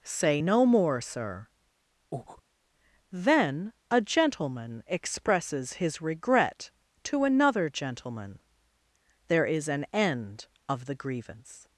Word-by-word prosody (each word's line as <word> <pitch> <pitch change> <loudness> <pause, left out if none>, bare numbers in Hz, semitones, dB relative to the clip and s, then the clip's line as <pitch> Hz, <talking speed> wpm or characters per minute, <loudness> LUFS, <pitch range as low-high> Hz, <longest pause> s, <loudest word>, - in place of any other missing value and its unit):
"Say 150 -4 +1
no 210 +11 +4
more, 180 - +4
sir. 110 -4 -9 1.6
Then 195 - +2 0.2
a 245 +1 +5
gentleman 140 - -1
expresses 165 - -2
his 165 -4 -3
regret 160 +11 +1 0.3
to 285 -2 0
another 270 - +4
gentleman, 120 -7 -9 0.9
there 165 -2 +4
is 155 -1 -2
an 140 0 -2
end 120 - -1 0.2
of 135 -2 -5
the 140 - -6
grievance. 125 -3 -11
155 Hz, 100 wpm, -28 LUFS, 125-210 Hz, 1.6 s, a